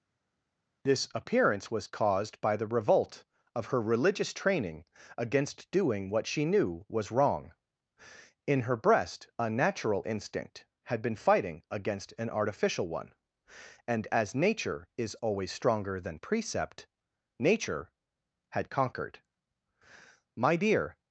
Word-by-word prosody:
This 135 Hz, -2 st, +3 dB
appearance -, -, +2 dB
was -, -, -3 dB
caused -, -, 0 dB
by 105 Hz, -1 st, +2 dB
the 115 Hz, -, -3 dB
revolt 115 Hz, 0 st, +2 dB, 0.3 s
of -, -, -4 dB
her 125 Hz, -, +1 dB
religious 120 Hz, -, +2 dB
training 90 Hz, -, 0 dB, 0.3 s
against 135 Hz, +4 st, -1 dB
doing 105 Hz, -, +1 dB
what 110 Hz, -, 0 dB
she 150 Hz, -, 0 dB
knew 100 Hz, -, +2 dB
was 110 Hz, -3 st, -3 dB
wrong. 110 Hz, -, +2 dB, 0.9 s
In 140 Hz, -2 st, +4 dB
her 125 Hz, +1 st, 0 dB
breast 110 Hz, -, +3 dB
a 115 Hz, -1 st, 0 dB
natural 190 Hz, -, +1 dB
instinct 110 Hz, -2 st, -6 dB, 0.2 s
had 120 Hz, -, -3 dB
been 115 Hz, 0 st, -2 dB
fighting -, -, +3 dB
against 100 Hz, -1 st, -5 dB
an 115 Hz, 0 st, -4 dB
artificial 105 Hz, -2 st, 0 dB
one; -, -, -7 dB, 0.7 s
and 115 Hz, -2 st, -1 dB
as 110 Hz, -4 st, +1 dB
Nature 205 Hz, -, +1 dB
is 115 Hz, -3 st, -3 dB
always 100 Hz, -5 st, -2 dB
stronger 100 Hz, -3 st, 0 dB
than 85 Hz, -3 st, -9 dB
precept, 220 Hz, -, -3 dB, 0.5 s
Nature -, -, +1 dB, 0.6 s
had -, -, -3 dB
conquered. -, -, -2 dB, 1.1 s
'My 165 Hz, -, +4 dB
dear 205 Hz, +4 st, +2 dB
115 Hz, 125 wpm, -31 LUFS, 105-140 Hz, 1.1 s, In